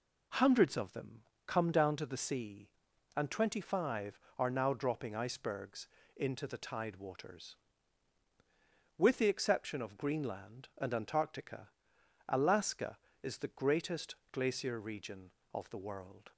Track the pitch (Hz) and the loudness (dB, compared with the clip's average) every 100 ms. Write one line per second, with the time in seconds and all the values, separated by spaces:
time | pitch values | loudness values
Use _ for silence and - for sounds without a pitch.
0 | _ _ _ - 269 247 156 135 98 113 | _ _ _ 6 8 10 8 6 -4 -8
1 | - 113 _ _ - 185 170 160 151 151 | -10 -18 _ _ 2 4 6 6 4 2
2 | 147 131 - 135 107 101 101 _ _ _ | -2 -4 -2 -4 -4 -10 -18 _ _ _
3 | _ - 147 - 220 220 - 190 156 110 | _ -2 -2 2 0 0 -2 -2 0 -2
4 | 101 - - - 127 131 135 127 131 117 | -4 -10 -16 -2 0 2 2 2 0 -2
5 | 117 107 120 - 120 101 98 - - _ | -4 -4 -4 -4 -4 -4 -8 -12 -16 _
6 | _ - 139 123 139 117 - 120 113 95 | _ -4 -4 -2 -6 -8 -6 -6 -6 -8
7 | 98 92 104 90 - - _ _ _ _ | -12 -12 -14 -14 -16 -20 _ _ _ _
8 | _ _ _ _ _ _ _ _ _ - | _ _ _ _ _ _ _ _ _ 6
9 | 196 - 214 190 - 92 - 139 110 101 | 6 6 2 2 2 2 0 -6 -6 -4
10 | 143 156 135 98 98 117 - - 131 117 | -2 0 -2 -4 -10 -16 -18 -6 -2 0
11 | 107 156 156 - - 107 95 _ _ _ | 0 0 0 -6 -12 -14 -14 _ _ _
12 | _ _ - 131 151 208 - - 107 - | _ _ -2 2 4 4 0 -4 -8 -8
13 | _ _ 135 - 135 - 135 160 - 165 | _ _ -8 -6 -8 -2 2 2 0 -6
14 | - - _ - 131 123 131 117 107 104 | -8 -14 _ -2 -2 -2 -6 -6 -6 -8
15 | - 98 92 _ _ 110 - 101 98 98 | -10 -12 -16 _ _ -8 -6 -8 -6 -8
16 | 92 98 - | -10 -18 -20